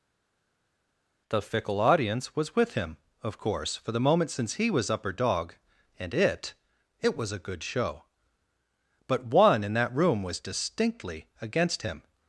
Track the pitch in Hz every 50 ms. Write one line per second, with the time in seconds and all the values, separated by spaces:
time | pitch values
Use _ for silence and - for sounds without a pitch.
0 | _ _ _ _ _ _ _ _ _ _ _ _ _ _ _ _ _ _ _ _
1 | _ _ _ _ _ _ - 107 - - - 110 - - 101 101 107 127 165 170
2 | 123 101 107 127 - - _ 151 156 - _ 233 233 226 - 120 90 78 78 _
3 | _ _ _ _ - 113 - - - 110 98 76 76 - - - _ - 110 117
4 | 123 139 160 175 165 - - - 120 104 - - 220 233 196 131 104 - 110 104
5 | - 101 90 - 123 120 98 85 82 85 - _ _ _ _ _ _ _ _ _
6 | 92 87 104 151 202 123 87 - - - - _ _ _ _ _ _ _ _ _
7 | - 233 190 - 117 98 104 95 - - 92 85 - - - 131 113 85 73 -
8 | _ _ _ _ _ _ _ _ _ _ _ _ _ _ _ _ _ _ _ _
9 | _ - 131 123 - 113 127 175 214 208 143 107 104 104 107 117 120 117 127 135
10 | 175 180 123 104 95 90 82 - - 95 90 - - - _ - 220 233 226 -
11 | - 90 82 80 - _ _ _ 113 110 - 160 175 170 - - - 101 82 -
12 | _ _ _ _ _